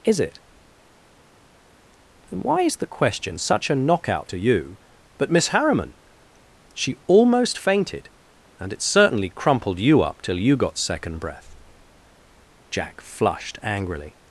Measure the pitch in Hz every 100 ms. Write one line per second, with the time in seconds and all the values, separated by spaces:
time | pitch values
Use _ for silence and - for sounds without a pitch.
0 | - 196 90 - - - _ _ _ _
1 | _ _ _ _ _ _ _ _ _ _
2 | _ _ - 90 - 349 349 - - -
3 | 131 - - 80 - 107 - 139 139 170
4 | - 85 - 90 107 104 69 104 _ _
5 | _ - 139 165 - 208 302 208 73 -
6 | _ _ _ _ _ _ _ - - -
7 | - 190 240 247 247 - - 202 190 69
8 | - _ _ _ _ - 92 - - 202
9 | 202 113 92 - - 131 104 90 117 147
10 | 78 - - 90 113 139 92 - - 85
11 | - 80 78 71 - - - - - _
12 | _ _ _ _ _ _ _ - - -
13 | - - 104 82 - - 110 101 92 78
14 | 76 - _